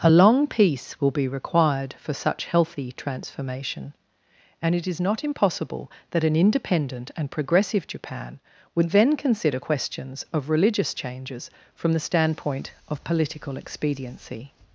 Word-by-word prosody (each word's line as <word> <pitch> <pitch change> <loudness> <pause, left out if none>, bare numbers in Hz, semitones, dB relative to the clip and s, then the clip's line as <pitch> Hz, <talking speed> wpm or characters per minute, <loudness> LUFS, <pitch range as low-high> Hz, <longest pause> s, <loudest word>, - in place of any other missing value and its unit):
A 165 - +8
long 210 - +8
peace 155 - +1
will 140 -1 +4
be 140 -2 0
required 135 0 +1
for 150 - -5
such - - -2
healthy 165 -7 0
transformation; 130 - -6 0.7
and 165 +1 +2
it 175 0 -1
is 180 -1 -3
not 210 +9 0
impossible 190 - -1 0.2
that 170 -2 +1
an 155 0 +3
independent 160 - +1
and 150 -4 -4
progressive 180 +5 +1
Japan 60 +2 -9 0.4
would 170 0 +2
then 235 +9 +6
consider 205 - +1
questions 135 -2 -4
of 150 -1 -2
religious 200 +6 +3
changes 130 0 -8 0.2
from 165 -1 0
the 160 - +1
standpoint 160 -4 -1 0.2
of 150 - -6
political 155 -4 -2
expediency. 135 -3 -6
155 Hz, 140 wpm, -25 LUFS, 135-175 Hz, 0.7 s, A